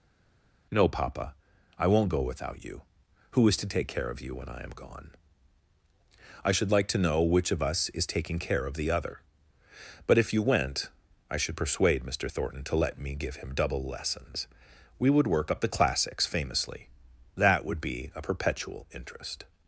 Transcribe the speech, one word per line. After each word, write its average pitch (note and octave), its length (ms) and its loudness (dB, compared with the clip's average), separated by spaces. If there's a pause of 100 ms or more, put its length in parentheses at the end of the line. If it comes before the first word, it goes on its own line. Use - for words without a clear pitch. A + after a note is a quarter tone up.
(720)
"No, G2+ 160 6
papa, B1+ 480 -2 (420)
I E2+ 100 2
won't G#2 220 6
go D2+ 120 2
without B1+ 420 -6
you. - 200 -12 (480)
Who A#2+ 160 6
is G2+ 100 6
to G#2+ 100 -4
take F#2 200 -2
care B1+ 220 -4
of A#1+ 120 -8
you B1+ 140 -8
when B1 140 -10
I A#1+ 140 -10
am - 80 -12
gone?" - 400 -14 (1300)
"I G2+ 60 4
should G2 200 2
like G2+ 180 4
to G#2 100 0
know E2 240 4
which F2 280 4
of D#2 120 0
us D#2 280 -2
is - 140 -4
taking E2 320 -4
care C#2 300 -2
of C#2 80 -6
the D#2 160 -2
other. - 300 -4 (840)
But - 140 6
if A2+ 120 2
you G#2+ 120 2
went, D#2 460 0 (420)
I C#2+ 60 -2
should - 200 -2
persuade D2+ 480 2
Mister B1+ 240 -6
Thornton C2+ 380 -4
to - 120 -2
let D#2+ 220 2
me C#2 160 -6
give C#2+ 240 -6
him C2+ 160 -10
double C#2 300 0
lessons. - 640 -8 (500)
We B2+ 140 4
would C#3+ 160 6
work D#2 240 2
up - 100 0
the A2 140 0
classics - 520 2
famously. - 600 -4 (480)
That F#2+ 300 4
would D#2+ 160 -4
be B1+ 320 -6
a D#2+ 80 -8
perpetual - 720 -4
interest. - 520 -14 (240)